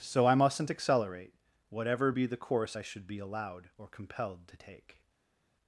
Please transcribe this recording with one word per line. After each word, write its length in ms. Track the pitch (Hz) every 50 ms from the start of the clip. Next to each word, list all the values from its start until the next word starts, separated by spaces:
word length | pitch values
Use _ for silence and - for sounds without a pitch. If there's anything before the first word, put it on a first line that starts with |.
| -
So 220 | - - 135 120
I 80 | 123 131
mustn't 380 | 135 139 139 - - 156 139
accelerate, 640 | 165 - - - 139 123 107 95 90 90 92 - _ _ _ _ _ _ _ _
whatever 420 | 104 110 113 117 123 120 139 135
be 160 | 120 127 127
the 120 | 117 120
course 400 | 117 - - 135 117 110 - -
I 80 | 110
should 240 | 98 - - 107 95
be 100 | 90 104
allowed 540 | 101 101 98 104 110 107 98 90 90 90 85 _ -
or 100 | 107 95
compelled 580 | - - 101 92 - - 117 101 92 87 87 -
to 80 | -
take. 480 | _ - 101 95 - _ - - _ _ _ _ _ _ _ _ _ _ _ _ _ _